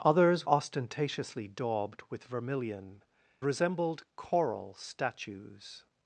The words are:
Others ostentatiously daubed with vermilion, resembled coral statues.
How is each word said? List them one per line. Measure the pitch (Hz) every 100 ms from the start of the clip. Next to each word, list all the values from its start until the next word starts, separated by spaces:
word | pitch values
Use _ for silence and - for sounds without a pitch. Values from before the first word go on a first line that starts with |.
Others | 151 156 175 175 -
ostentatiously | 147 - 147 120 - 147 - 135 - 101
daubed | 101 120 110 104 101 -
with | 113
vermilion, | - 123 120 135 117 101 95 98 _ _ _ _
resembled | 139 131 175 175 170 160 -
coral | - - 175 147 104 98 98
statues. | - - 127 - - 98 107 101 - - _ _